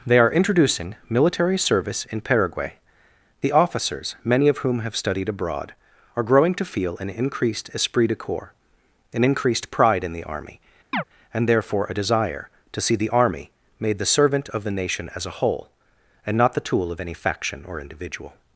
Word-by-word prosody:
They 120 -1 +6
are 115 -1 +7
introducing 160 - +3
military 175 +9 +3
service 180 - +1
in - - -5
Paraguay; - - 0 0.6
the - - 0
officers, - - +1
many 125 +5 +4
of 145 - +4
whom 125 -2 0
have 115 -1 -6
studied 95 +1 -2
abroad, 100 - -5 0.4
are 120 - 0
growing 140 +10 +5
to 195 - -3
feel 90 - -4
an 95 0 -6
increased 115 0 -2
esprit 120 -2 +2
de 115 - -1
corps, - - -8 0.6
an 120 - +3
increased 130 -3 +1
pride 95 -5 +4
in 85 - -6
the 85 0 -8
army, 75 -2 -11 0.7
and 115 +1 0
therefore 110 -3 +2
a 90 - -6
desire 105 0 -1 0.2
to - - -5
see 115 - +3
the 110 0 -2
army 120 0 +2 0.3
made 105 -2 -1
the 100 - +3
servant 140 -1 +4
of 110 -1 -5
the 105 - -3
nation 95 -2 -3
as - - -5
a - - -10
whole - - -2 0.5
and 105 +1 -2
not 125 +1 +4
the - - -3
tool 85 -1 0
of 85 - -8
any 85 -3 -7
faction 85 - -4
or 90 -3 -9
individual. 70 -1 -11
115 Hz, 180 wpm, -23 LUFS, 95-130 Hz, 0.7 s, are